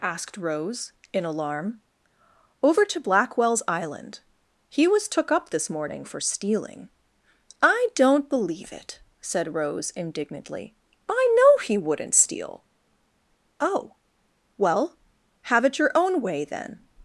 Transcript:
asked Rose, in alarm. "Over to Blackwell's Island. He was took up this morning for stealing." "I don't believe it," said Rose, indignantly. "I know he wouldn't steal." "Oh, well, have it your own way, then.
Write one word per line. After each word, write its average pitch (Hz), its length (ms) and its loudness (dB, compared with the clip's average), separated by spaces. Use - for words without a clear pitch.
asked 175 360 -8
Rose, 170 560 -6
in 185 120 -2
alarm. 156 560 -6
"Over 330 240 6
to - 140 -6
Blackwell's 233 680 2
Island. 165 540 -8
He 311 180 2
was 415 220 2
took 320 220 -2
up 330 180 0
this - 200 -4
morning 147 360 -8
for 156 160 -12
stealing." - 680 -4
"I 440 340 4
don't 285 360 4
believe 196 420 -2
it," - 300 -18
said 165 340 -4
Rose, 156 380 -4
indignantly. - 840 -10
"I 480 260 2
know 539 280 8
he 208 140 0
wouldn't 156 380 -2
steal." - 500 0
"Oh, - 360 -2
well, 196 380 2
have 240 220 2
it 269 140 0
your 302 160 2
own 359 260 2
way, 165 240 -4
then. - 420 -12